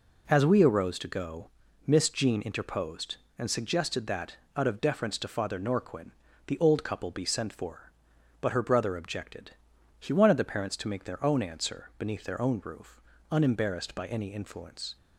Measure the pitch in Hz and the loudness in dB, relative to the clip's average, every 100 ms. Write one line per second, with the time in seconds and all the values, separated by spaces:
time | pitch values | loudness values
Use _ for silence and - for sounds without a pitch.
0 | _ _ - 147 143 208 156 104 92 - | _ _ 2 4 8 8 8 6 0 -4
1 | 95 101 85 82 - _ _ _ - 151 | -6 -6 -6 -10 -14 _ _ _ 2 2
2 | - - 135 110 107 107 - 104 80 85 | 2 0 0 0 -4 -8 -6 -6 -6 -8
3 | - - _ - 120 - 113 170 160 131 | -14 -14 _ -10 -6 -4 -2 -2 -2 -4
4 | 110 95 82 - _ - 131 104 147 135 | -4 -6 -8 -16 _ -2 -2 0 -2 0
5 | 113 - - - 104 98 104 123 - 82 | -6 -4 -6 -4 -2 -2 -2 -2 -4 -14
6 | 82 _ _ _ - 147 160 151 - 101 | -14 _ _ _ -8 2 4 4 0 -6
7 | 90 95 90 - 110 - 87 82 - _ | -6 -6 -4 -2 -4 -6 -8 -8 -20 _
8 | _ _ _ _ 123 120 107 123 107 90 | _ _ _ _ 0 0 4 4 4 -4
9 | 85 92 - - - - _ _ _ _ | -6 -8 -8 -16 -18 -20 _ _ _ _
10 | - 156 214 139 - 107 98 - 110 98 | -2 6 6 6 0 -2 -4 -6 -6 -6
11 | - 90 143 143 92 80 - - - _ | -8 -2 0 2 -2 -4 -6 -6 -14 _
12 | 107 104 - 92 127 113 87 80 - - | -6 -6 -6 -2 0 -2 -6 -14 -18 -20
13 | _ _ _ 160 143 113 107 87 - - | _ _ _ 2 2 2 0 -2 -8 -8
14 | 92 113 98 104 95 - 85 - - - | -6 -4 -6 -8 -10 -10 -14 -12 -14 -14
15 | _ | _